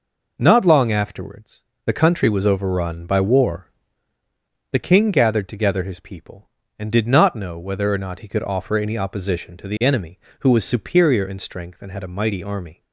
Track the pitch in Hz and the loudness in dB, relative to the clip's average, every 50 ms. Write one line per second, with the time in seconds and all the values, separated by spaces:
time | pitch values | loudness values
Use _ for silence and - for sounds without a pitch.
0 | _ _ _ _ _ _ _ - 120 151 214 240 196 180 156 143 123 113 107 104 | _ _ _ _ _ _ _ 2 4 6 6 6 6 6 4 6 4 2 2 0
1 | 104 - - - - - - 107 - _ - _ _ _ _ _ _ - 110 - | -2 -2 -6 -12 -12 -12 -14 -18 -20 _ -20 _ _ _ _ _ _ -6 0 2
2 | 156 165 175 - - 113 104 98 98 104 98 95 98 95 92 90 85 85 85 85 | 2 2 4 2 2 2 2 2 2 2 2 2 0 -2 0 0 -2 -2 -4 -8
3 | 85 87 95 95 95 101 123 139 127 95 85 90 - _ _ _ _ _ _ _ | -4 0 0 0 2 4 2 2 2 2 -2 -6 -12 _ _ _ _ _ _ _
4 | _ _ _ _ _ _ _ _ _ _ _ _ _ _ - 120 - - 175 202 | _ _ _ _ _ _ _ _ _ _ _ _ _ _ -4 -4 2 4 4 4
5 | 220 220 185 147 120 113 107 110 98 - - 98 107 101 92 95 90 95 90 - | 4 2 2 2 2 2 2 0 -4 -4 -4 0 0 0 0 0 -4 -4 -8 -10
6 | _ - 101 80 _ - 90 101 _ _ _ _ _ _ _ - 107 107 104 117 | _ -16 -16 -14 _ -18 -20 -20 _ _ _ _ _ _ _ -10 -8 0 0 0
7 | 107 117 127 151 190 185 - 110 98 90 82 85 85 95 98 95 101 104 101 95 | 2 4 4 4 4 2 0 -4 -8 -6 -8 -8 -6 -6 -4 -2 0 0 0 -2
8 | 98 92 90 - - 101 - 104 - - 98 95 - - 107 107 107 107 110 110 | -4 -8 -8 -10 -12 -6 -6 -4 -4 -2 -4 -6 -4 -2 -2 -2 -2 -2 -4 -4
9 | 98 98 - 104 87 101 90 85 - - 87 - - 98 104 107 120 135 139 113 | -4 -4 -6 -6 -2 -2 -4 -4 -4 -14 -18 -14 -8 -6 -4 0 0 0 0 -2
10 | 87 80 - _ _ _ _ _ - 135 123 117 - - - 113 _ - - 180 | -4 -8 -14 _ _ _ _ _ 2 2 4 4 2 0 -4 -4 _ 0 2 2
11 | 175 156 131 104 98 95 98 98 - - - 90 87 87 90 _ - 98 92 95 | 4 4 2 0 -2 -4 -8 -10 -12 -12 -10 -10 -12 -12 -14 _ -14 -12 -10 -10
12 | 95 90 90 95 107 110 101 92 85 101 101 98 90 78 85 _ _ _ | -10 -8 -6 -2 -2 -2 -2 -4 -6 -6 -6 -8 -8 -10 -16 _ _ _